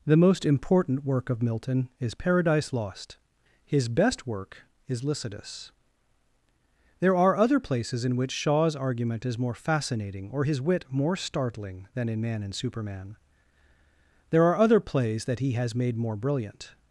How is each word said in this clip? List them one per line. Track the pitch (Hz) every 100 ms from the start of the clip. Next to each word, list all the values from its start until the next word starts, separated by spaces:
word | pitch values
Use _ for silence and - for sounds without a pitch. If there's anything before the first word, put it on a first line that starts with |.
The | - 156
most | 180 185 156
important | 139 - 185 175 135
work | 143 131 -
of | 117
Milton | 120 113 - 131 123 _
is | 120
Paradise | - 180 180 170 156 -
Lost; | 123 101 - - - _ _ _ _ _
his | 147 117
best | 117 226 - 127
work | 101 95 - _ _ -
is | 123
Lycidas. | 139 147 117 98 - - - _ _ _ _ _ _ _ _ _ _ _ _ _
There | 180 180
are | 185 165
other | 233 285
places | - 123 117 123 127
in | 123
which | 131
Shaw's | - 160 147 165 143
argument | 131 120 117 113 127
is | 117
more | 123
fascinating | 117 - 156 - 117 101 95 98
or | 131
his | 143 139
wit | 143 180 -
more | 135 143 185
startling | - 160 127 110 101 92 95
than | 123 117
in | 110
Man | 113 113
and | 101
Superman; | - 123 117 104 98 98 110 _ _ _ _ _ _ _ _ _ _ _
there | 160
are | 170 175
other | 220 220
plays | - 139 117 110
that | - 120
he | 135
has | 117 120
made | 113 123 113
more | 113 107
brilliant. | 127 143 104 - - _ _